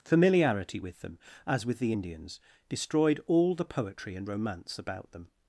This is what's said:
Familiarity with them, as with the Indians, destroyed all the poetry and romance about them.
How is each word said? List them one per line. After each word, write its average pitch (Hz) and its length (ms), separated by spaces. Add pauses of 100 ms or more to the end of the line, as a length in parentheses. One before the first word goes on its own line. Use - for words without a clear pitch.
Familiarity 165 760
with 90 240
them, 90 160 (280)
as 101 200
with 120 120
the 117 140
Indians, 90 500 (300)
destroyed 151 560
all 175 300
the 170 100
poetry 98 500
and 98 140
romance 101 500
about 95 360
them. 87 160 (200)